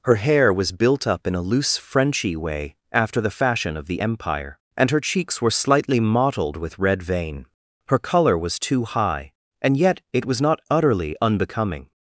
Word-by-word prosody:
Her 120 Hz, -1 st, +5 dB
hair 145 Hz, +5 st, +4 dB
was 95 Hz, -1 st, 0 dB
built 125 Hz, +9 st, +2 dB
up -, -, -2 dB
in 90 Hz, -, -1 dB
a 90 Hz, -, -2 dB
loose 120 Hz, +11 st, +1 dB
Frenchy 135 Hz, -9 st, 0 dB
way, 75 Hz, -3 st, -6 dB, 0.2 s
after 115 Hz, +1 st, +1 dB
the 110 Hz, -, -1 dB
fashion 115 Hz, -, -1 dB
of 75 Hz, -, -11 dB
the 90 Hz, +4 st, -5 dB
empire, 75 Hz, -10 st, -4 dB, 0.2 s
and 130 Hz, 0 st, +3 dB
her 155 Hz, 0 st, +2 dB
cheeks 175 Hz, +1 st, -2 dB
were 115 Hz, -1 st, +2 dB
slightly 140 Hz, +2 st, +3 dB
mottled 115 Hz, -, +1 dB
with 85 Hz, +1 st, -9 dB
red 95 Hz, -1 st, +1 dB
vein. 80 Hz, -7 st, -5 dB, 0.4 s
Her -, -, +3 dB
color 170 Hz, -, +3 dB
was 85 Hz, +1 st, -4 dB
too 130 Hz, -4 st, -1 dB
high, -, -, -3 dB, 0.3 s
and 135 Hz, 0 st, +3 dB
yet 180 Hz, +5 st, +3 dB
it 125 Hz, -, 0 dB
was 130 Hz, -1 st, -1 dB
not 155 Hz, +2 st, +2 dB
utterly 115 Hz, -, +1 dB
unbecoming. 100 Hz, -, -1 dB
110 Hz, 185 wpm, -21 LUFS, 85-135 Hz, 0.4 s, Her